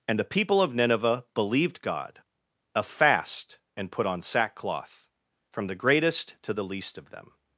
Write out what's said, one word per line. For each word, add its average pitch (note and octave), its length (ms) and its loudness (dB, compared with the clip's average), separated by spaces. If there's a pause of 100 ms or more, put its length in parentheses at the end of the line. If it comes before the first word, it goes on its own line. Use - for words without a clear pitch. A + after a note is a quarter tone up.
And G#2+ 120 2
the - 60 0
people G3 360 2
of D#3 120 2
Nineveh A#2+ 600 2
believed A#2+ 480 0
God; D#2 400 -6 (520)
a G#2+ 100 0
fast - 760 0 (160)
and F#2+ 160 -8
put A2+ 140 -2
on F2+ 160 -2
sackcloth, - 880 -6 (420)
from G#2 160 -6
the F#2+ 80 -6
greatest D3 680 0
to - 120 -6
the G#2 120 -4
least F#2+ 320 -10
of - 140 -18
them. - 220 -20 (240)